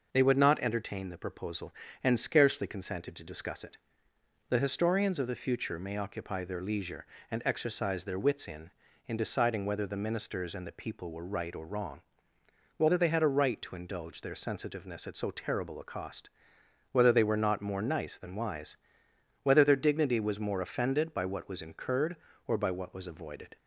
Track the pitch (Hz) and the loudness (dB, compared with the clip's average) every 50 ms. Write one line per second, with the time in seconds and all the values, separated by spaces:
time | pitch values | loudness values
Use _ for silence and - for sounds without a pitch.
0 | _ _ - 131 131 135 135 135 143 143 147 - - 120 110 117 - - 104 98 | _ _ 2 4 6 6 6 8 8 6 6 4 2 0 0 -2 -4 -4 -6 -4
1 | 95 92 87 - - 101 - - 95 85 85 - 85 82 _ - - - - - | -4 -6 -6 -6 -6 -8 -6 -4 -6 -6 -6 -6 -10 -10 _ -16 -18 -18 -16 0
2 | - 131 123 113 - - - 156 143 139 - - 101 92 - 98 92 - 98 87 | 2 4 4 4 2 4 6 6 8 8 6 0 -4 -4 -4 -8 -6 -6 -6 -6
3 | - - 87 - 82 82 87 - - 85 82 - - 85 - _ _ _ _ _ | -6 -10 -12 -12 -12 -8 -8 -6 -6 -6 -8 -8 -10 -14 -14 _ _ _ _ _
4 | _ _ _ _ _ _ _ _ _ _ 131 123 135 131 - - 170 170 180 196 | _ _ _ _ _ _ _ _ _ _ 0 0 2 0 0 2 2 2 4 2
5 | 202 196 180 147 127 120 123 - - 127 123 - - - 87 82 92 98 101 104 | 2 0 0 -2 -2 -2 -4 -4 -2 -2 -2 -2 -2 -6 -4 -6 -4 -4 -2 -4
6 | 101 95 - 98 - - 101 92 92 90 92 87 92 101 107 104 92 85 80 76 | -4 -4 -6 -10 -6 -4 -4 -4 -4 -4 -4 -4 -2 -2 -2 -2 -2 -4 -8 -10
7 | - _ - - - _ 113 117 - 139 - - - 117 - - 117 98 95 92 | -12 _ -20 -20 -10 _ -6 -2 -2 -2 -2 -2 -4 -6 -4 -2 -2 -2 -2 -2
8 | 92 98 92 95 110 139 143 - - - 78 78 80 82 _ _ _ _ _ _ | -2 -4 -4 2 2 2 0 0 -6 -8 -8 -12 -12 -16 _ _ _ _ _ _
9 | _ - 117 110 110 - - 139 120 120 113 104 98 101 104 101 104 95 101 98 | _ -6 -2 -2 0 0 2 2 2 2 2 0 0 0 0 -2 -2 -2 -2 -2
10 | 101 110 113 110 - - - 95 90 85 98 95 87 85 - - - 117 107 - | -2 -2 -2 -4 -4 -4 -4 -4 -4 -4 -6 -8 -8 -8 -12 -8 -8 -8 -6 -6
11 | 92 85 80 82 85 92 101 90 85 85 - 80 80 82 101 104 101 80 73 85 | -8 -8 -6 -6 -6 -4 -2 -2 -2 -4 -6 -8 -8 -6 -4 -4 -4 -6 -8 -12
12 | _ _ _ _ _ _ _ _ _ _ _ _ _ _ _ _ 156 160 180 170 | _ _ _ _ _ _ _ _ _ _ _ _ _ _ _ _ 4 4 6 4
13 | 175 156 160 165 156 147 135 139 139 135 110 - - - - 87 90 87 101 87 | 4 4 4 4 4 4 4 4 4 2 2 -2 -8 -10 -8 -8 -6 -6 -6 -6
14 | 82 85 - - - 92 85 - - 120 104 - - 104 - 92 95 95 87 82 | -6 -8 -10 -8 -8 -6 -6 -4 -4 -4 -4 -4 -6 -8 -8 -8 -8 -8 -8 -8
15 | - 98 90 - - 101 - - - - 131 101 92 82 78 73 73 - - 98 | -8 -8 -4 -4 -4 -4 -4 -4 -4 -2 -2 -2 -2 -4 -8 -10 -10 -8 -8 -8
16 | 82 78 - - - - _ _ _ _ _ _ _ _ _ _ _ _ - 127 | -8 -8 -10 -12 -14 -16 _ _ _ _ _ _ _ _ _ _ _ _ 4 6
17 | 123 123 113 117 110 104 107 107 107 107 107 - 104 101 98 98 104 127 160 143 | 8 8 8 8 6 6 4 2 4 2 2 0 0 -2 -2 0 0 0 0 -2
18 | 85 78 - - - 87 92 104 117 104 82 76 78 - - _ _ _ _ _ | -2 -4 -8 -10 -10 -8 -6 -4 -4 -4 -4 -6 -8 -10 -14 _ _ _ _ _
19 | _ _ _ _ _ _ _ _ _ 139 135 147 143 143 143 131 135 151 143 156 | _ _ _ _ _ _ _ _ _ 6 8 8 8 8 6 6 4 2 4 4
20 | 151 127 123 113 104 107 101 98 107 104 101 92 90 - - - 123 131 135 147 | 2 2 2 2 2 0 0 0 -2 0 0 -2 -2 -2 -2 0 0 2 2 0
21 | 160 165 _ 101 92 95 98 92 - - 95 87 85 80 82 - - - 127 131 | 0 0 _ -2 -2 0 -2 -4 -4 -6 -6 -6 -6 -8 -10 -8 -4 -2 0 0
22 | 147 170 175 - _ - - _ _ - 117 104 104 95 90 92 92 87 - 92 | 0 -2 -4 -10 _ -20 -20 _ _ -2 0 2 2 0 0 -2 -6 -8 -8 -10
23 | 90 87 80 85 85 76 73 71 - - - _ _ | -8 -8 -10 -10 -10 -10 -10 -10 -12 -16 -16 _ _